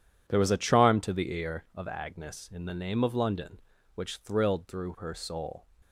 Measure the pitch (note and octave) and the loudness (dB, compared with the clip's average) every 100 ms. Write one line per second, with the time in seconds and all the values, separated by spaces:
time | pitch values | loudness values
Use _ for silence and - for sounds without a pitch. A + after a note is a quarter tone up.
0 | _ _ _ G2+ F#2+ G2+ - A#2+ A#2+ A2 | _ _ _ 2 4 2 4 8 8 6
1 | - F#2 E2 E2+ D#2+ D#2+ _ - F2+ E2 | 2 -2 -2 -2 -4 -6 _ -12 -8 -8
2 | D2+ E2 D2+ - - F2 F2 F2+ F#2 A2+ | -10 -10 -12 -12 -14 -10 -6 -6 -2 0
3 | B2 A#2+ A2+ F#2 D2+ - _ _ _ - | 0 2 0 0 -6 -16 _ _ _ -10
4 | F#2 - - G#2 G#2+ F#2 E2+ F#2+ F2+ E2+ | -8 -10 -4 0 2 0 -4 -8 -8 -8
5 | E2+ D#2+ - E2 D#2 - _ _ _ | -10 -10 -8 -8 -8 -12 _ _ _